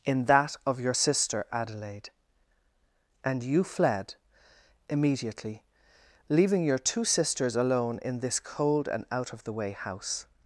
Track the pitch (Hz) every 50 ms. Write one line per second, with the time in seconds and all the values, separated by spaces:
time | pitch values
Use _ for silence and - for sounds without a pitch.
0 | _ 139 135 131 123 123 139 139 143 147 - - _ 139 127 127 123 123 123 -
1 | - 151 139 - - - - 107 - _ - 117 117 110 110 104 104 104 101 104
2 | - - _ _ _ _ _ _ _ _ _ _ _ _ _ _ _ _ _ _
3 | _ _ _ _ - 135 131 127 117 127 143 170 185 - - - 175 139 107 98
4 | 98 - - _ _ _ _ _ _ - - - _ _ _ _ _ - 151 147
5 | 147 147 139 123 123 113 107 - - 110 107 104 _ _ _ _ _ _ _ -
6 | - _ _ _ _ _ 151 160 190 196 202 185 165 147 135 131 - - - 233
7 | 233 - - - 156 - - - 135 123 113 120 123 127 131 123 120 117 117 -
8 | - - 127 123 - 156 - - - - - - 147 147 147 147 143 - - 110
9 | - _ - 127 127 - - 110 - 113 107 110 107 98 98 - - 107 92 95
10 | - - - - - _ _ _ _